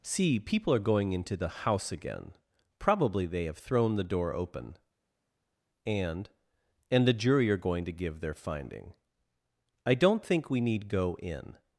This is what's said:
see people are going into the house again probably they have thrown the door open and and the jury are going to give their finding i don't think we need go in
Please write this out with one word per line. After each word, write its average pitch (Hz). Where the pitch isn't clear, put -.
see 156
people 214
are 117
going 101
into 90
the 87
house -
again 53
probably 113
they 87
have 78
thrown 113
the 101
door 87
open 65
and 95
and 127
the 123
jury 120
are 101
going 87
to 90
give 82
their 80
finding 69
i 127
don't 190
think 170
we 127
need 110
go 92
in -